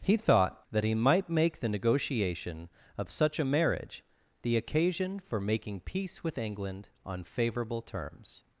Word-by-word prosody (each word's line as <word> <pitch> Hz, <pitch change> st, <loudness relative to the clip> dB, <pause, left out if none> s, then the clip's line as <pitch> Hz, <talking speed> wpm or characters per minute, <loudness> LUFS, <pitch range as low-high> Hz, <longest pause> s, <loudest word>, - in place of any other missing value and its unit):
He 205 Hz, +3 st, +4 dB
thought 95 Hz, -, +4 dB
that 110 Hz, 0 st, +1 dB
he 110 Hz, +1 st, +2 dB
might 150 Hz, -, +4 dB
make 165 Hz, 0 st, +2 dB
the 115 Hz, -, -1 dB
negotiation 100 Hz, -, 0 dB, 0.3 s
of -, -, -5 dB
such 155 Hz, 0 st, +2 dB
a 155 Hz, -, +2 dB
marriage 150 Hz, +5 st, +1 dB, 0.4 s
the 120 Hz, -1 st, +2 dB
occasion 180 Hz, -, 0 dB
for 120 Hz, -, -4 dB
making 105 Hz, -1 st, -2 dB
peace 190 Hz, -, -5 dB
with 165 Hz, -3 st, -3 dB
England 100 Hz, -3 st, -5 dB, 0.2 s
on 90 Hz, -2 st, -6 dB
favorable 115 Hz, +2 st, -2 dB
terms. -, -, -10 dB
115 Hz, 155 wpm, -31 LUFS, 105-160 Hz, 0.4 s, He